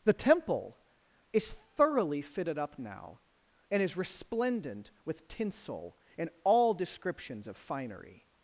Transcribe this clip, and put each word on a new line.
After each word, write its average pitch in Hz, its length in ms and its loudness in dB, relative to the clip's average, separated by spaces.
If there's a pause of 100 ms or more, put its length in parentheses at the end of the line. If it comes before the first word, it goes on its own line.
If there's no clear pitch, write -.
The 214 100 6
temple 240 640 2 (520)
is 214 200 2
thoroughly 220 680 2
fitted 160 360 -4
up 147 220 -4
now, 98 400 -12 (500)
and 202 120 4
is 185 140 2
resplendent 190 960 -4 (140)
with 160 220 -6
tinsel 120 720 -6 (200)
and 160 120 -4 (140)
all 233 300 6
descriptions 160 720 -6
of 101 100 -12
finery. 117 720 -10 (140)